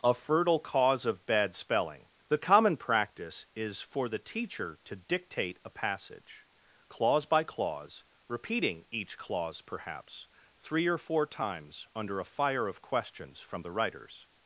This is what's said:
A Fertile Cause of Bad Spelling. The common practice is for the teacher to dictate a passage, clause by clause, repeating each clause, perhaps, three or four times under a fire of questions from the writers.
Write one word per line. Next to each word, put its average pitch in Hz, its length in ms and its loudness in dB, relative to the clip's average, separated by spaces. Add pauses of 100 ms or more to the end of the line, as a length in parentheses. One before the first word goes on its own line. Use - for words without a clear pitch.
A 123 120 6
Fertile 170 440 4
Cause 131 460 4
of 107 220 -2
Bad 104 260 4
Spelling. 85 540 -2 (220)
The 151 100 4
common 202 360 6
practice 104 720 0 (100)
is 110 260 -4
for 127 280 -4
the 110 80 -2
teacher 104 680 -6
to - 120 -8
dictate 101 680 -4
a - 60 -14
passage, - 760 -8 (420)
clause 135 380 2
by 160 160 6
clause, 78 600 -6 (240)
repeating 120 640 -2
each 107 260 -6
clause, 85 460 -4
perhaps, - 680 -12 (300)
three 160 300 -2
or 175 100 0
four 156 300 0
times 82 680 -6
under 101 240 -4
a 90 60 -4
fire 135 420 0
of 95 140 -8
questions - 600 -6
from - 200 -8
the 85 100 -8
writers. 90 540 -4 (200)